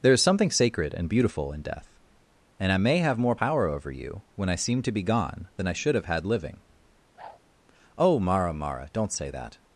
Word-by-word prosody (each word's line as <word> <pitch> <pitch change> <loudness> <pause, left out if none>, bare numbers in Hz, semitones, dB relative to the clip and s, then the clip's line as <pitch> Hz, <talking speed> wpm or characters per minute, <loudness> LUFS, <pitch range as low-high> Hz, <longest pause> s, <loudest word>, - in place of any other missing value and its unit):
There 130 +1 +9
is 125 - +6
something 195 +1 +5
sacred 120 - +2
and 85 -1 -4
beautiful 105 - 0
in 75 +1 -10
death; - - -11 0.6
and 95 0 +1
I 95 - +4
may 110 - +4
have 135 -8 +1
more 120 -1 +2
power - - +1
over 70 -1 -5
you, 65 +10 -12
when 100 -2 -3
I 90 - +1
seem 120 +8 0
to - - -2
be 105 -2 -2
gone, 100 -3 -2
than 95 - -4
I 90 - 0
should 150 - 0
have - - -1
had 80 +1 -2
living." 115 +1 -3 1.4
"Oh, - - +5
Mara, 90 -2 +1
Mara, 75 -2 -7
don't 110 -3 -2
say - - -4
that." - - -12
95 Hz, 210 wpm, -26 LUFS, 80-120 Hz, 1.4 s, There